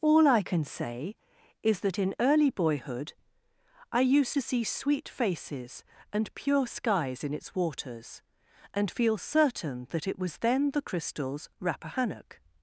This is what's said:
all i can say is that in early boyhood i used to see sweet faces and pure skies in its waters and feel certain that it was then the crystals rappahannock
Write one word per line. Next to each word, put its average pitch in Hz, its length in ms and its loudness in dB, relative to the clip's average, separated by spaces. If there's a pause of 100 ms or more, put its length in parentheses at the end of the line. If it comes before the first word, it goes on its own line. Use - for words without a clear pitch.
all 311 260 6
i 240 140 6
can 175 220 0
say 135 520 -6 (460)
is 214 200 2
that 196 180 -2
in 190 200 0
early 285 300 4
boyhood 147 640 -2 (800)
i 240 100 2
used 262 360 2
to 269 80 2
see 240 200 -2
sweet - 460 -2
faces 147 760 -4 (280)
and 214 220 -2
pure 277 320 0
skies 151 580 -2
in 139 80 -2
its - 220 -8
waters 135 680 -6 (520)
and 202 160 0
feel 220 300 2
certain 156 720 0
that 165 180 -2
it - 100 -4
was 180 200 -4
then 269 340 2
the 285 100 -2
crystals 147 680 -6 (120)
rappahannock 175 800 -4 (240)